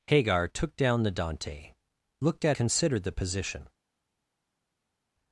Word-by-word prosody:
Hagar 90 -13 +4
took 150 - -5
down 120 -4 +3
the 105 - +1
Dante, 80 -4 -7 0.5
looked 165 +3 0
at 145 -5 +3
considered 120 - +2
the - - -4
position. 95 -1 -5
115 Hz, 115 wpm, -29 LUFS, 90-145 Hz, 0.5 s, Hagar